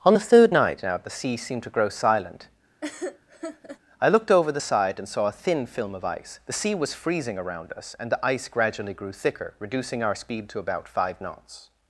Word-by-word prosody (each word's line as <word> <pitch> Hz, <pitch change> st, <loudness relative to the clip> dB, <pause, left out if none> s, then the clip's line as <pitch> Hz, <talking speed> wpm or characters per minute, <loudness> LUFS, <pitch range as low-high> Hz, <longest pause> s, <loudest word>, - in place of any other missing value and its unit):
On 185 Hz, +4 st, +9 dB
the 215 Hz, -, +7 dB
third 230 Hz, -4 st, +9 dB
night 155 Hz, -, +3 dB
now 90 Hz, -2 st, -2 dB
the -, -, -14 dB
sea 125 Hz, -4 st, -5 dB
seemed 120 Hz, 0 st, -6 dB
to 130 Hz, -, -12 dB
grow 105 Hz, -, +1 dB
silent. 110 Hz, +2 st, 0 dB, 1.5 s
I -, -, +6 dB
looked 220 Hz, 0 st, +4 dB
over 170 Hz, -5 st, +6 dB
the 145 Hz, -1 st, -4 dB
side 95 Hz, -7 st, +1 dB
and 100 Hz, -, -11 dB
saw 105 Hz, -, -1 dB
a 105 Hz, -, -1 dB
thin 140 Hz, -, -2 dB
film 100 Hz, -4 st, -7 dB
of 95 Hz, -, -11 dB
ice. -, -, -7 dB
The -, -, -9 dB
sea 210 Hz, 0 st, 0 dB
was 145 Hz, -9 st, -2 dB
freezing 160 Hz, -, -3 dB
around 90 Hz, -3 st, -8 dB
us -, -, -13 dB
and 115 Hz, -, -7 dB
the -, -, 0 dB
ice 130 Hz, 0 st, 0 dB
gradually 110 Hz, -3 st, -1 dB
grew 100 Hz, +1 st, -10 dB
thicker, 100 Hz, +1 st, -4 dB
reducing 125 Hz, +2 st, -5 dB
our 100 Hz, -2 st, +1 dB
speed 110 Hz, -3 st, -9 dB
to -, -, -7 dB
about -, -, -5 dB
five -, -, -3 dB
knots. -, -, -14 dB
120 Hz, 210 wpm, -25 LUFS, 100-150 Hz, 1.5 s, On